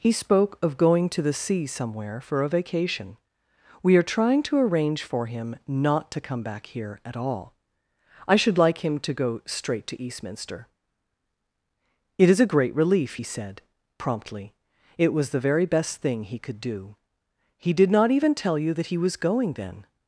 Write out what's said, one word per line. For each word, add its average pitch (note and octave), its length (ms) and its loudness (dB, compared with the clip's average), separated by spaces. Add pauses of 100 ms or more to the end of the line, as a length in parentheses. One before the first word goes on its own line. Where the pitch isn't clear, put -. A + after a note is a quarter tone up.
He A3+ 100 4
spoke G3+ 520 2
of D3+ 180 -2
going F3 280 4
to - 120 -4
the D3 160 -2
sea F3+ 300 -2
somewhere A2 520 -6
for C3+ 220 -4
a C#3+ 80 -2
vacation. E3+ 680 -4 (680)
We F#3 140 8
are F3 200 2
trying B3 280 4
to D4 120 0
arrange D#3 460 2
for A#2+ 240 -4
him A2+ 300 -8 (100)
not D3 420 0
to - 180 -8
come B2 140 -4
back G#2 240 -10
here G#2+ 400 -10
at A#2 100 -12
all. A#2 380 -6 (720)
I G3 80 6
should G#3+ 220 2
like E3 260 4
him D3 160 -2
to C#3+ 140 -6
go A#2+ 320 -2
straight - 400 -6
to - 180 -10
Eastminster." A2 640 -12 (1500)
"It F3+ 140 8
is F#3+ 80 4
a A#3+ 120 4
great C3+ 220 2
relief," D#3+ 460 2
he A#2+ 60 -8
said, G2+ 360 -10 (380)
promptly; G#2 540 -6 (440)
"it E3 160 2
was D3 180 0
the B2+ 120 -2
very D3 240 2
best - 340 -2
thing A#2+ 220 -2
he G#2+ 160 -10
could G#2+ 220 -12
do. G#2 340 -8 (600)
He F3 160 -2
did F#3 180 4
not A3 220 4
even C#4+ 220 2
tell E3 220 -2
you D#3 180 -2
that E3 180 -4
he F3 40 -2
was F3 200 -2
going F#3+ 380 -2
then?" F#2+ 300 -10 (240)